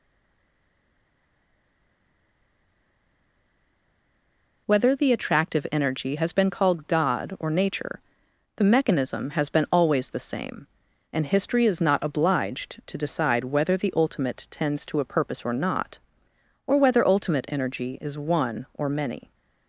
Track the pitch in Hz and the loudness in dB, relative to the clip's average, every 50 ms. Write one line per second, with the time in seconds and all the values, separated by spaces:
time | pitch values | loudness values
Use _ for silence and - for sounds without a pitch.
0 | _ _ _ _ _ _ _ _ _ _ _ _ _ _ _ _ _ _ _ _ | _ _ _ _ _ _ _ _ _ _ _ _ _ _ _ _ _ _ _ _
1 | _ _ _ _ _ _ _ _ _ _ _ _ _ _ _ _ _ _ _ _ | _ _ _ _ _ _ _ _ _ _ _ _ _ _ _ _ _ _ _ _
2 | _ _ _ _ _ _ _ _ _ _ _ _ _ _ _ _ _ _ _ _ | _ _ _ _ _ _ _ _ _ _ _ _ _ _ _ _ _ _ _ _
3 | _ _ _ _ _ _ _ _ _ _ _ _ _ _ _ _ _ _ _ _ | _ _ _ _ _ _ _ _ _ _ _ _ _ _ _ _ _ _ _ _
4 | _ _ _ _ _ _ _ _ _ _ _ _ _ - 208 208 226 254 277 - | _ _ _ _ _ _ _ _ _ _ _ _ _ 2 2 4 6 4 4 4
5 | 294 269 240 - - - 170 151 160 - - 151 143 - - 151 143 135 131 - | 2 2 2 0 0 2 2 2 2 2 -2 -2 -2 0 0 0 0 0 -2 -4
6 | - 135 139 147 160 170 - - 190 190 - - 196 185 175 160 147 - 165 160 | -6 -6 -2 -2 -2 0 2 2 2 2 2 2 2 2 2 0 -2 0 0 2
7 | 156 135 123 98 - 160 - - - 156 156 175 196 196 - - - - - - | 2 2 0 -2 -2 -8 -8 -6 -4 -2 0 0 0 0 -2 -6 -8 -8 -10 -12
8 | _ _ _ _ _ _ _ _ _ _ _ - 208 196 220 262 277 - 185 147 | _ _ _ _ _ _ _ _ _ _ _ 2 4 6 6 4 4 4 2 2
9 | 131 - - 113 117 139 - 156 147 - - 160 151 - - 175 175 156 151 131 | 0 -2 -4 -6 -6 -4 -2 -2 -2 2 2 0 2 4 4 4 4 4 4 0
10 | 127 - - 127 - - - 107 58 50 - - 147 _ _ _ _ _ _ _ | 0 -4 -8 -8 -8 -8 -8 -8 -8 -10 -12 -14 -18 _ _ _ _ _ _ _
11 | _ _ - 156 151 139 - 202 - - - 240 240 220 180 - 170 156 143 - | _ _ -4 -4 -2 0 0 0 0 0 0 2 2 2 2 2 2 2 2 2
12 | - 151 - 151 156 185 185 147 104 98 123 - - _ - - _ - - - | 0 -2 0 2 2 2 2 2 0 -4 -6 -8 -12 _ -16 -18 _ -12 -6 -6
13 | 151 139 - - 160 139 120 120 123 127 139 147 156 180 185 185 - 202 - 165 | -6 -6 -2 -2 0 2 2 0 0 0 0 0 2 2 0 0 -2 -2 2 2
14 | 160 156 - - 135 131 - - - _ - - 160 147 147 143 - - - 147 | 0 0 0 -4 -4 -4 -4 -8 -14 _ -6 -4 -2 -2 -2 -4 -6 -4 -4 -4
15 | 135 _ - 165 147 - 131 - - 120 120 127 165 185 147 95 - - - - | -4 _ -2 -2 -2 -2 -6 -6 -4 -4 -2 -2 -2 -2 -2 -4 -6 -8 -14 -20
16 | _ _ _ _ _ _ _ _ _ _ _ _ _ - 277 285 277 262 247 247 | _ _ _ _ _ _ _ _ _ _ _ _ _ 0 2 4 4 4 4 4
17 | - - 190 202 - - 156 135 - - 151 139 131 127 - - 127 127 131 - | 4 4 2 2 2 0 -2 -2 -2 -4 -4 -4 -4 -4 -4 -6 -6 -8 -8 -8
18 | - 147 139 151 143 156 170 160 135 120 110 107 131 _ _ - 147 139 143 151 | -8 -8 -8 -6 -2 0 0 0 0 -2 -2 -8 -10 _ _ -6 -4 -2 -2 -2
19 | 147 127 - - - - _ _ _ _ _ _ _ | -4 -4 -6 -10 -14 -20 _ _ _ _ _ _ _